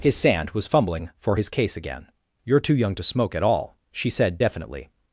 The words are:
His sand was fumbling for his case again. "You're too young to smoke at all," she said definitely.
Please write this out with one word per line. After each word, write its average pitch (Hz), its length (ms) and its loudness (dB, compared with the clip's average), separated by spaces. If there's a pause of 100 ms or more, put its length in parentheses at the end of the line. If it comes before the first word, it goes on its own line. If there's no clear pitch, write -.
His 143 160 4
sand 87 320 2
was 104 160 -4
fumbling 85 540 0
for 104 160 0
his 101 160 0
case 110 260 0
again. 76 340 -10 (360)
"You're 131 160 4
too 151 160 2
young 104 200 0
to 92 60 -6
smoke 117 320 -2
at 82 80 -2
all," 98 360 0 (120)
she - 200 -4
said 90 280 0
definitely. 71 540 -4 (220)